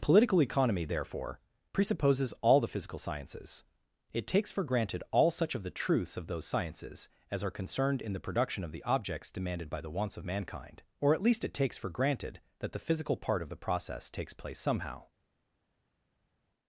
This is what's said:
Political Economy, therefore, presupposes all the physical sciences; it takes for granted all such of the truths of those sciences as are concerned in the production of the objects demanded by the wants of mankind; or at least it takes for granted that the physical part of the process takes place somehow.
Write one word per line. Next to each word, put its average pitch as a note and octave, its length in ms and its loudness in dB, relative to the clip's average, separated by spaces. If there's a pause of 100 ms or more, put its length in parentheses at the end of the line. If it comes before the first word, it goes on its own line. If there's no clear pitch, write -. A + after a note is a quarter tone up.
Political F#3+ 400 6
Economy, A#2 420 2
therefore, D2 560 -4 (340)
presupposes C#3 680 2
all B2 180 8
the A#2 80 2
physical - 300 -4
sciences; - 640 -6 (480)
it A#2 140 -2
takes G#3 240 2
for G3 140 -4
granted A#2 480 0
all C#3 180 6
such - 240 0
of A2 80 -4
the F#2 80 -4
truths G2+ 480 0
of F2 80 -6
those E2+ 220 -4
sciences - 600 -4 (220)
as G2 140 -2
are G2 80 -2
concerned C3+ 500 0
in G#2 120 -4
the F#2 60 -2
production G2+ 440 -2
of D#2+ 80 -6
the D#2+ 120 -8
objects A#2 480 -2
demanded F2+ 380 -4
by D#2 100 -4
the D#2 120 -8
wants G2+ 260 -2
of E2+ 80 -10
mankind; F#2 560 -6 (180)
or C#3+ 140 4
at D#3+ 80 2
least A3 240 2
it - 80 -4
takes C3+ 240 0
for F#2+ 140 -4
granted C3 500 -2 (180)
that - 120 -4
the - 120 -6
physical D#3 320 0
part F#2+ 280 0
of D2+ 60 -8
the E2 120 -8
process F2 480 -2
takes - 240 -6
place D2 260 -6
somehow. F2+ 460 -2 (1600)